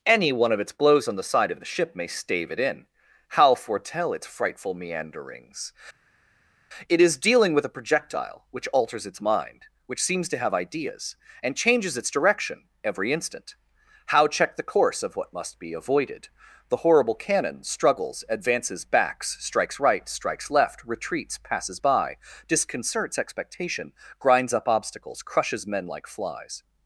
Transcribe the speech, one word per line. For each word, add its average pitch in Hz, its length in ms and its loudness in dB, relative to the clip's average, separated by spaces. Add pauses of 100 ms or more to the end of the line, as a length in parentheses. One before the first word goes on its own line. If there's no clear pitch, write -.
Any 208 260 4
one 117 200 4
of 107 80 2
its 104 120 -4
blows 147 360 4
on 107 80 -4
the 95 80 -6
side 107 280 2
of - 80 -6
the - 60 -18
ship - 300 -4
may - 120 -6
stave - 420 -4
it 80 100 -6
in. 113 280 -4 (420)
How 143 240 8
foretell 123 600 -2
its 80 120 -8
frightful - 480 -4
meanderings? 78 1000 -10 (1160)
It 170 120 6
is 165 180 6
dealing 214 340 6
with 139 140 2
a - 80 -12
projectile, - 760 -2
which - 200 -10
alters 117 360 0
its 95 160 -12
mind, 87 440 -2 (200)
which - 160 -8
seems 185 280 -2
to 135 100 -4
have 107 160 -2
ideas, - 640 -6 (260)
and 135 120 -4
changes 202 440 0
its - 100 -6
direction - 560 0 (180)
every 104 300 -2
instant. - 440 -8 (500)
How 151 200 4
check - 300 0
the 156 60 -8
course - 400 0
of 95 120 -6
what - 200 -8
must - 240 -10
be 82 140 -10
avoided? 127 560 -2 (420)
The 120 60 2
horrible 135 380 6
cannon 95 480 -2
struggles, - 640 0
advances, 110 560 -2
backs, - 560 0
strikes - 400 -4
right, 120 300 2
strikes - 400 -6
left, 143 340 2
retreats, 117 540 -8
passes - 420 -8
by, 95 380 0 (320)
disconcerts 156 680 -4
expectation, - 760 -8 (260)
grinds 127 360 4
up 113 160 0
obstacles, - 540 -4
crushes 120 440 -2
men 98 200 -4
like 76 220 -10
flies. - 560 -10 (240)